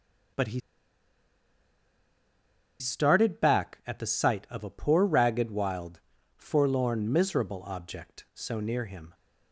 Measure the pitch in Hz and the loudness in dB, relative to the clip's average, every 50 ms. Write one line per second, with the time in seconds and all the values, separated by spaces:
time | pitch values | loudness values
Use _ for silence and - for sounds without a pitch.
0 | _ _ _ _ _ _ _ - 131 110 110 123 _ _ _ _ _ _ _ _ | _ _ _ _ _ _ _ -2 -2 -2 -2 -6 _ _ _ _ _ _ _ _
1 | _ _ _ _ _ _ _ _ _ _ _ _ _ _ _ _ _ _ _ _ | _ _ _ _ _ _ _ _ _ _ _ _ _ _ _ _ _ _ _ _
2 | _ _ _ _ _ _ _ _ _ _ _ _ _ _ _ _ - - - - | _ _ _ _ _ _ _ _ _ _ _ _ _ _ _ _ -8 -8 -4 0
3 | 147 143 165 190 220 214 165 - - 151 131 101 87 - - _ _ - 117 - | 4 4 6 6 4 2 2 2 4 4 4 4 0 -4 -12 _ _ -10 -8 -8
4 | 113 - - - - 135 113 98 - _ 123 113 110 98 - - - 143 156 175 | -6 -6 -4 0 0 0 0 0 -6 _ -10 -10 -10 -10 -10 -4 0 2 4 4
5 | 196 196 160 131 120 120 113 120 117 113 104 104 101 95 92 90 87 85 87 - | 4 4 4 4 4 4 2 0 -2 -2 -2 -2 -2 -2 -2 -4 -6 -10 -12 -16
6 | _ _ _ _ _ _ _ _ - - - 151 143 139 135 131 127 120 117 110 | _ _ _ _ _ _ _ _ -10 0 2 2 4 4 2 2 0 0 0 0
7 | 107 107 131 165 190 190 - 139 110 90 101 90 95 98 95 90 87 - - 87 | 0 2 2 2 0 2 0 -2 -2 -2 -6 -10 -8 -8 -8 -8 -8 -10 -12 -12
8 | 82 _ _ - - _ _ - - - 117 110 104 110 120 123 117 98 95 87 | -12 _ _ -20 -20 _ _ -14 -8 -6 -4 -4 -2 -2 -2 -4 -4 -6 -10 -12
9 | 80 82 - _ _ _ _ _ _ _ | -14 -16 -20 _ _ _ _ _ _ _